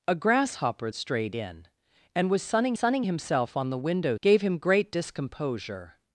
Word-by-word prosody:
A 180 - +3
grasshopper 175 - +1
strayed 115 -1 -3
in, 90 -7 -9 0.5
and 180 +1 +2
was 195 -1 +2
sunning 235 +2 +1
sunning 240 +3 +1
himself 160 - -1
on 135 -1 -2
the 130 - -3
window 165 +6 -1
gave 205 +1 +7
him 190 -4 0
great 190 +5 +3
discomposure. 125 - -6
170 Hz, 155 wpm, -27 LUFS, -, 0.5 s, gave